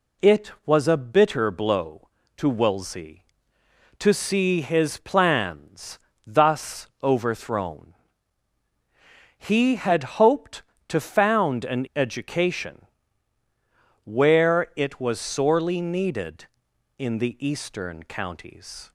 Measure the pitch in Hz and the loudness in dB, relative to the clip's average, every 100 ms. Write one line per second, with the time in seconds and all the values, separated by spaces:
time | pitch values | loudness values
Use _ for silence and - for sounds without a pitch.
0 | _ _ 202 208 - - - 151 143 160 | _ _ 4 4 -2 -14 2 2 4 0
1 | 120 185 208 135 110 87 107 98 80 78 | 2 2 4 2 -2 -2 0 0 -2 -14
2 | _ _ _ - 147 113 113 98 90 95 | _ _ _ -4 -2 2 0 0 -8 -12
3 | 78 78 _ _ _ _ _ _ _ _ | -14 -20 _ _ _ _ _ _ _ _
4 | 208 - - 196 185 180 131 165 156 - | 2 2 0 0 0 0 0 0 0 -4
5 | - 196 180 135 92 76 76 92 - - | 0 2 4 2 -2 -8 -20 -20 -18 -18
6 | _ _ - 113 151 151 - - - _ | _ _ 0 4 4 2 -8 -16 -18 _
7 | 135 127 117 110 - 110 90 76 - _ | 0 0 0 -6 -4 -4 -4 -10 -20 _
8 | _ _ _ _ _ _ _ _ _ _ | _ _ _ _ _ _ _ _ _ _
9 | _ - _ _ - 214 254 233 196 170 | _ -20 _ _ -2 2 2 0 0 0
10 | 135 - 220 285 - - _ _ _ 160 | -2 4 4 4 -4 -20 _ _ _ -4
11 | - - 208 220 170 123 127 123 131 147 | 0 2 2 2 0 -2 -4 -6 -4 -4
12 | 127 120 - 170 180 - - - _ _ | -4 -4 -8 -2 -2 -4 -12 -16 _ _
13 | _ _ _ _ _ _ _ _ _ _ | _ _ _ _ _ _ _ _ _ _
14 | - 110 147 160 165 170 170 - 139 - | -8 2 4 6 4 2 -2 -4 -6 -4
15 | 123 110 - - 139 165 165 180 175 175 | -4 -4 -6 -2 0 2 0 -4 -4 -4
16 | 190 117 82 80 - _ _ _ _ _ | -4 -4 -8 -12 -20 _ _ _ _ _
17 | 131 110 120 - 143 147 - - 90 80 | -6 -2 -4 -4 -6 -6 -10 -10 -10 -12
18 | 80 - 92 85 85 85 - - - | -12 -8 -8 -10 -18 -20 -20 -20 -20